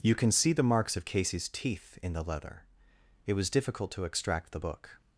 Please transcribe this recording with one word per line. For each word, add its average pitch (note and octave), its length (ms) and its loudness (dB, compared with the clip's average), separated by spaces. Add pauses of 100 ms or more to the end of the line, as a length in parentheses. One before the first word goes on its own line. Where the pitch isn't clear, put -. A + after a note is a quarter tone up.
"You A2+ 140 6
can A2+ 160 4
see D#3+ 220 4
the D#3 100 4
marks A#2 340 2
of - 80 -6
Casey's F#2 420 -2
teeth - 540 -8
in F2+ 120 -4
the D#2+ 100 -2
leather. D#2+ 420 -6 (640)
It G#2 60 0
was G2 180 0
difficult A#2+ 400 0
to F#2+ 120 -6
extract E2 480 -2
the - 80 -6
book. - 420 -8 (200)